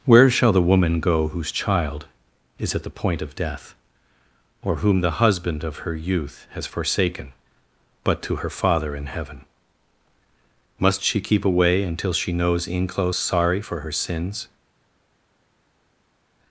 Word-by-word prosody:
Where 125 0 +9
shall 120 -1 +5
the 95 -2 +4
woman 85 -2 +4
go 80 -1 +2
whose 80 +1 -4
child 75 -7 -1 0.5
is - - -2
at - - -2
the - - -9
point 85 -4 -3
of 75 -1 -8
death, 75 -6 -6 0.9
or - - -1
whom 100 -3 +2
the 85 +4 -1
husband 90 -8 +2
of 80 -3 -6
her 85 - -5
youth 80 -2 -4
has - - -6
forsaken, 90 -7 -1 0.7
but - - 0
to - - -3
her - - -4
Father 75 -3 0
in 70 0 -8
heaven? 75 -1 -9 1.3
Must 95 0 +2
she 105 - +2
keep 105 +1 +1
away 90 0 +4
until 90 0 -3
she 90 - 0
knows 85 0 0
inclos 90 0 -2
sorry 90 +2 +1
for 85 -6 -6
her 80 -1 -8
sins? 90 +8 -3
85 Hz, 145 wpm, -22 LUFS, 80-95 Hz, 1.3 s, Where